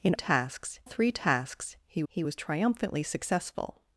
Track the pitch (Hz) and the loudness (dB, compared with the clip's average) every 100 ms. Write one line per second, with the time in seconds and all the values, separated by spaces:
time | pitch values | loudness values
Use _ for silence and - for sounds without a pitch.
0 | 185 - - 139 131 - - - - - | 4 2 4 2 2 -8 -14 -14 -10 0
1 | 233 - 170 127 131 - - - _ - | 0 2 2 2 0 -10 -14 -16 _ -4
2 | 151 - 151 - - 156 226 226 - 151 | -2 -2 -2 -4 -4 2 2 2 -2 -2
3 | 151 - - 180 - - - - _ | -2 -4 0 0 0 -6 -8 -8 _